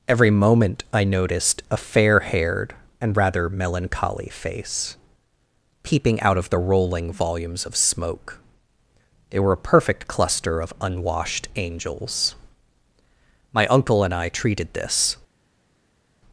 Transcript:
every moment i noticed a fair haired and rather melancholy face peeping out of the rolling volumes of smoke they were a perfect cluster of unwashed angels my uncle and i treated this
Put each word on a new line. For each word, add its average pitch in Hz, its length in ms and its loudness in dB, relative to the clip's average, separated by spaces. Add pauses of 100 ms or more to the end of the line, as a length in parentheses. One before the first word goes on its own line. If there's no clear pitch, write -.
every 117 240 6
moment 104 600 4
i 104 120 2
noticed 92 680 0
a 110 60 0
fair 107 420 4
haired 90 540 -2 (260)
and 110 160 -2
rather 95 340 2
melancholy 90 800 -4
face - 680 -8 (880)
peeping 117 380 0
out 98 160 4
of 90 140 -4
the 92 80 2
rolling 90 520 0
volumes 85 540 -4
of - 100 -14
smoke - 600 -4 (960)
they 101 80 -2
were 98 140 4
a - 140 -4
perfect - 420 4
cluster 82 500 -2
of 82 220 -8
unwashed 87 760 -4
angels 85 800 -6 (1160)
my 110 140 4
uncle 123 360 4
and 90 100 0
i 85 160 -4
treated - 440 -4
this - 440 -2 (1160)